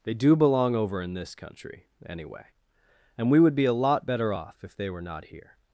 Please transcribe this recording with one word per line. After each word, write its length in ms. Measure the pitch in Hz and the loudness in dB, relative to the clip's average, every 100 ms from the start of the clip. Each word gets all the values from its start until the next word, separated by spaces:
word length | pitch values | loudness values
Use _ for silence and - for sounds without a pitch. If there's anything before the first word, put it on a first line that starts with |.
They 100 | - | -6
do 220 | 113 139 | 2 4
belong 400 | 156 147 131 123 | 6 4 4 2
over 260 | 117 107 95 | 0 -2 -4
in 120 | 90 | -6
this 220 | 90 87 | -8 -10
country, 520 | - - - - - _ _ | -14 -18 -16 -18 -18 _ _
anyway, 400 | - 85 71 50 - _ _ _ _ _ _ - | -14 -12 -12 -16 -18 _ _ _ _ _ _ -4
and 120 | 117 | 4
we 100 | 151 | 6
would 160 | 165 | 6
be 100 | 143 | 4
a 80 | 131 | 0
lot 320 | 120 135 147 | 2 0 0
better 280 | - 123 110 | -2 -2 -2
off 320 | 92 78 _ | -2 -8 _
if 120 | 95 - | -18 -8
they 140 | 98 | -8
were 120 | 90 | -6
not 240 | 87 78 - | -10 -12 -14
here. 320 | 78 - _ _ | -20 -20 _ _